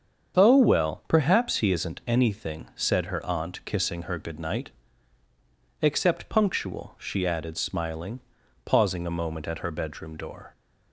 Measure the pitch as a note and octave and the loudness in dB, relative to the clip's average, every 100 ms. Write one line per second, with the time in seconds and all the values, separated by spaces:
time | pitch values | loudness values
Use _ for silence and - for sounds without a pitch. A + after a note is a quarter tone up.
0 | _ _ _ - G#3 C#4 F#3 F2 D#2 D#2+ | _ _ _ 6 8 8 6 6 2 -2
1 | _ D#3+ C3+ G#3 A#3+ - G2+ E2+ E2+ - | _ 2 4 2 2 0 2 2 -2 -6
2 | - A#2+ A#2+ G2 D#2+ D#2 - - - G2 | 0 2 2 0 -6 -8 -12 -8 -2 0
3 | F2 F2+ F2 E2+ E2+ - - G2 - E2+ | -2 -6 -2 -4 -4 -8 -6 -4 -2 -6
4 | E2+ E2+ - D#2 D#2+ G#2+ C#3 _ _ _ | -6 -6 -6 -8 -4 -4 -6 _ _ _
5 | _ _ _ _ _ _ _ _ D3+ - | _ _ _ _ _ _ _ _ -2 2
6 | F3+ E3+ - A3 G3+ - F#2 F2 - - | 0 0 0 2 2 0 -6 -8 -12 -14
7 | - G2 F2+ E2 E2 E2 - F2 E2 D#2+ | -6 -2 0 -2 -4 -8 -4 -4 -4 -4
8 | F2+ B2 _ _ _ _ - B2 G2+ F2+ | -8 -10 _ _ _ _ 0 2 2 0
9 | E2+ E2+ E2 D#2+ D#2 E2 F2+ D#2+ D#2 - | -4 -2 -4 -4 -6 -6 -6 -4 -6 -8
10 | E2 D#2 D#2+ - - _ _ _ _ | -12 -10 -10 -12 -18 _ _ _ _